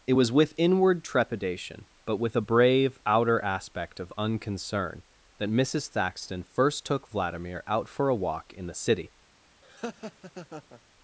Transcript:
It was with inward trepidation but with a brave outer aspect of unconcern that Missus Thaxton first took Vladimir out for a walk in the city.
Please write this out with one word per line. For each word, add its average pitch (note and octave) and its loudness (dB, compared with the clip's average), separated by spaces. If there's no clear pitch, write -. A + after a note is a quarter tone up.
It C3 4
was B2+ 4
with D3 4
inward F#3 4
trepidation G2 -4
but A2 0
with A2+ 0
a A2 2
brave B2 4
outer A2+ 2
aspect F#2+ -6
of F2+ -10
unconcern G2+ -4
that G#2 -2
Missus B2+ 0
Thaxton F#2 -6
first - 0
took - -4
Vladimir F2 -6
out G#2+ -2
for C#3 -2
a C3 2
walk E2 -6
in F#2 -10
the E2+ -10
city. - -2